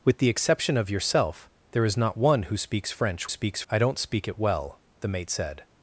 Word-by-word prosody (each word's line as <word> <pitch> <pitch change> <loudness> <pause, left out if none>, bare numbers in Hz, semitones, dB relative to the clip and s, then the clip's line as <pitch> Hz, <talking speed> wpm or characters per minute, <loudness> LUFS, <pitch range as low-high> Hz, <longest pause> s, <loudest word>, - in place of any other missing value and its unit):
"With 130 -2 +4
the 130 - +4
exception 140 +2 +3
of 110 -4 0
yourself, 100 -3 +1 0.2
there 115 -2 +2
is 105 -3 +1
not 110 -1 +1
one 145 +4 +5
who 105 - -4
speaks 100 0 -3
French 95 -7 -2
speaks." 105 -3 -3
"I 110 - +2
don't 125 +4 +2
speak 110 -5 -2
it - - -6
well," 95 -10 -2 0.2
the - - -4
mate 90 -3 -5
said. - - -4
110 Hz, 215 wpm, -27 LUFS, 100-120 Hz, 0.2 s, one